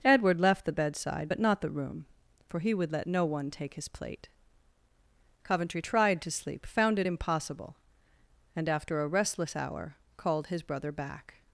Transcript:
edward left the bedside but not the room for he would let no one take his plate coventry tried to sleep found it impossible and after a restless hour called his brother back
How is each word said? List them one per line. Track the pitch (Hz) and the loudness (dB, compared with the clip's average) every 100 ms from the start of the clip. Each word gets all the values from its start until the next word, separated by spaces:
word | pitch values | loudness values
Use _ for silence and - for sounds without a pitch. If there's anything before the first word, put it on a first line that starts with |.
edward | 262 269 196 170 | 8 6 6 6
left | 185 190 | 4 4
the | - | 0
bedside | 156 151 147 - 156 151 | 0 0 -2 -4 -4 -4
but | - | 2
not | 220 202 | 2 2
the | 160 | -2
room | 147 135 160 151 - _ _ _ | -4 -6 -8 -14 -20 _ _ _
for | 170 | -2
he | 196 | 0
would | 208 165 | 0 0
let | 156 - | -2 -2
no | 180 | 0
one | 165 151 143 | 2 0 -4
take | - 143 | -6 -8
his | - - | -8 -12
plate | - - - - _ _ _ _ _ _ _ _ _ _ _ | -10 -10 -10 -16 _ _ _ _ _ _ _ _ _ _ _
coventry | - 180 170 170 | -2 0 0 -4
tried | - 226 214 175 | 0 4 4 2
to | 170 | -2
sleep | - - - - | -6 -6 -10 -4
found | - 220 208 | 2 4 4
it | |
impossible | 180 170 - 160 - 139 - - _ _ _ _ _ _ _ | 0 -2 -2 -2 -2 -10 -12 -16 _ _ _ _ _ _ _
and | - 160 | -4 -2
after | 151 - 156 | -2 -2 -2
a | 147 | 2
restless | 185 208 - 165 | 0 0 -2 -4
hour | 143 135 - 87 - _ - | -4 -6 -6 -10 -14 _ -6
called | 180 156 147 | -2 -2 -2
his | 175 | -6
brother | - 139 147 | -4 -6 -6
back | 147 143 147 - - _ | -6 -8 -10 -16 -20 _